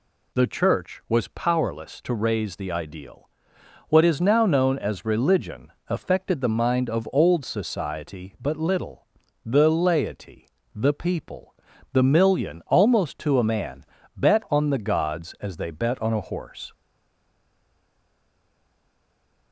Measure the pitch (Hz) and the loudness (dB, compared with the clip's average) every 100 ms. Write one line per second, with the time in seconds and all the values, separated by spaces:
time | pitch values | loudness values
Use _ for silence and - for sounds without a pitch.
0 | _ _ _ 123 123 - 190 107 90 - | _ _ _ 0 0 2 2 2 -2 -20
1 | _ 117 - - - 165 110 76 80 - | _ -2 -2 -4 -2 0 -2 -4 -12 -12
2 | - 113 113 113 107 - 95 87 80 78 | -6 -2 0 0 -2 -6 -6 -4 -6 -10
3 | 67 - _ _ _ _ - - _ 156 | -14 -18 _ _ _ _ -20 -20 _ 4
4 | 170 143 180 226 220 139 131 135 104 98 | 4 2 2 4 4 2 2 0 -4 -4
5 | 110 110 139 185 90 65 71 _ _ 117 | -2 0 2 0 -2 -12 -16 _ _ -8
6 | - 185 - 160 123 113 120 127 123 113 | -2 -2 -2 -2 0 0 0 0 -2 -4
7 | 113 139 175 170 127 107 92 - 76 78 | -2 2 2 2 -2 -8 -6 -6 -6 -6
8 | 76 95 95 _ 131 151 160 190 82 - | -10 -12 -12 _ -6 -4 -2 -2 -6 -12
9 | _ _ _ _ 113 131 156 160 180 165 | _ _ _ _ 0 4 4 4 2 0
10 | 98 - - - _ _ _ 104 127 143 | -2 -6 -18 -20 _ _ _ -2 -2 0
11 | 175 180 - 69 - _ _ - - 131 | -2 -2 -6 -16 -16 _ _ -20 -2 2
12 | 127 156 190 180 90 80 - 143 226 233 | 4 6 4 2 -2 -8 0 4 4 4
13 | 160 - 151 135 110 110 76 67 - _ | 0 -4 0 2 2 0 -4 -10 -20 _
14 | _ - 139 220 - 147 151 135 101 87 | _ 0 2 2 0 0 2 -2 0 0
15 | 78 80 85 - 101 85 85 78 117 127 | 0 -4 -10 -10 -10 -6 -8 -4 -4 -2
16 | 113 110 - 85 62 - - _ _ _ | -2 -2 -4 -8 -8 -16 -18 _ _ _
17 | _ _ _ _ _ _ _ _ _ _ | _ _ _ _ _ _ _ _ _ _
18 | _ _ _ _ _ _ _ _ _ _ | _ _ _ _ _ _ _ _ _ _
19 | _ _ _ _ _ | _ _ _ _ _